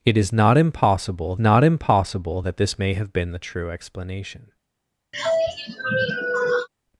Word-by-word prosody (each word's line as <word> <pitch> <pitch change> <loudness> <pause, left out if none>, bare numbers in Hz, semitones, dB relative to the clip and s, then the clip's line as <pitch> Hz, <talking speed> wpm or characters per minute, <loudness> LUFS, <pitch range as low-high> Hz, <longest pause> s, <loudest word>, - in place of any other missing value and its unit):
It 120 -3 +3
is 105 -2 +1
not 115 +3 +6
impossible 95 - +1
not 115 +4 +6
impossible 95 - +1
that 90 -1 -6
this 100 +1 -1
may 95 0 -1
have 100 0 -6
been 85 -1 -3
the 90 - -10
true 85 -2 -8
explanation. 95 +2 -12
95 Hz, 120 wpm, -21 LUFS, 90-110 Hz, -, not